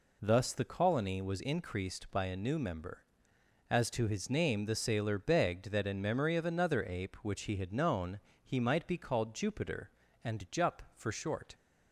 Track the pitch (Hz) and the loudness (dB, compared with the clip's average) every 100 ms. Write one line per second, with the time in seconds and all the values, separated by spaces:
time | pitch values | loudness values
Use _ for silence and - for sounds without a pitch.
0 | _ _ 104 117 - - 120 - 180 151 | _ _ 4 4 4 -4 -4 2 4 4
1 | 98 95 95 95 - 165 - 107 92 - | 0 -2 -2 -2 -2 -4 -2 -4 -2 -6
2 | - 98 92 92 110 165 107 80 80 - | -4 -2 -2 -2 -2 -2 -2 -4 -8 -12
3 | _ _ _ _ _ _ _ 120 117 - | _ _ _ _ _ _ _ 2 2 0
4 | 110 104 - 139 170 104 104 110 - 107 | 0 0 0 2 4 2 0 -2 2 2
5 | 104 104 - 165 95 87 98 104 98 98 | 2 0 2 4 4 0 -2 0 0 0
6 | 104 120 156 170 170 165 175 131 - 90 | 0 2 2 0 0 0 2 2 0 -4
7 | 95 - 104 98 - 98 92 107 165 107 | -4 -4 -4 -4 -2 -4 -2 0 2 2
8 | 90 101 - _ - 131 120 160 - 175 | -2 -6 -14 _ -4 0 2 0 0 -6
9 | - 120 113 - 208 - 92 - - _ | 0 0 0 -2 -4 -2 -4 -4 -8 _
10 | _ _ 120 110 98 - 170 - - - | _ _ -6 -6 -4 0 0 0 -20 -6
11 | 117 - 160 131 - - _ _ _ | -6 -4 -4 -4 -8 -20 _ _ _